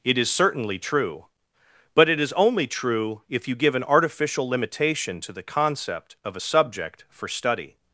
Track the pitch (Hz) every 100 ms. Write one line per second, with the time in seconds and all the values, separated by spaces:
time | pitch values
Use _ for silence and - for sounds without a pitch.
0 | 127 127 117 - 190 143 107 95 - 147
1 | 101 78 - _ _ _ _ _ _ -
2 | 160 156 147 170 214 226 131 - 127 113
3 | 110 107 _ 123 - 120 147 131 127 147
4 | 165 - 151 - 127 127 113 - 156 151
5 | - 87 - 95 - 147 151 143 - 82
6 | _ - 107 95 - 160 139 95 80 -
7 | - - 101 - 123 110 69 _ _